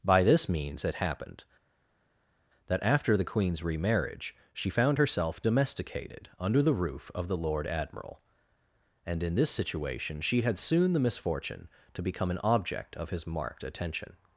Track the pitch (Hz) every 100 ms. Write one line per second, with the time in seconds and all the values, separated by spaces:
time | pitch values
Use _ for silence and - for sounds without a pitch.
0 | 95 92 92 160 - 82 71 71 85 -
1 | 90 - 50 50 - _ _ _ _ _
2 | _ _ _ _ _ _ - 92 107 143
3 | - 104 90 110 92 82 85 80 95 110
4 | 67 - - - _ - 101 120 127 147
5 | 143 - 82 - 113 120 135 - - -
6 | - - - - 92 127 147 110 85 69
7 | - - 87 90 80 76 76 80 73 -
8 | - - _ _ _ _ _ _ _ _
9 | 87 85 85 87 - - 90 80 71 64
10 | - 76 - 123 120 - - 165 185 170
11 | 123 - 90 73 - 87 85 - _ -
12 | 90 - 92 87 107 117 90 52 - -
13 | 80 87 80 80 69 - 67 - 85 -
14 | - - _